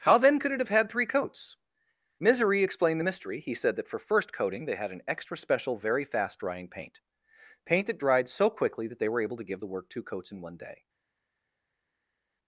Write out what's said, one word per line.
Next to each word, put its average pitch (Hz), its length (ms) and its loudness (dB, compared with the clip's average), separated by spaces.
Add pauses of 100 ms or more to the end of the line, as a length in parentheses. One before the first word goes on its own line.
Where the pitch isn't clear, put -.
How 196 160 8
then 277 220 6
could 277 120 -2
it 262 80 -4
have 233 160 0
had 220 140 4
three 233 160 -2
coats? - 520 -4 (600)
Misery 202 440 4
explained 160 400 2
the 175 100 0
mystery: 117 300 -8
he 123 160 -6
said 110 200 0
that 107 120 -6
for 117 100 -8
first - 340 0
coating 104 340 -4
they 85 100 -4
had 98 160 -6
an 92 160 -12
extra 165 280 -6
special 127 400 -2
very 110 280 -2
fast 104 340 -4
drying 90 300 -8
paint - 320 -16 (680)
paint 185 220 0
that 214 100 -6
dried 127 320 2
so 202 180 2
quickly 117 380 -2
that - 140 -12
they 107 80 2
were 117 140 0
able 110 160 -4
to 101 120 -10
give 95 120 -6
the 98 140 -8
work 92 140 -8
two - 160 -8
coats 95 280 -8
in 95 100 -12
one 85 160 -12
day. - 260 -14 (1600)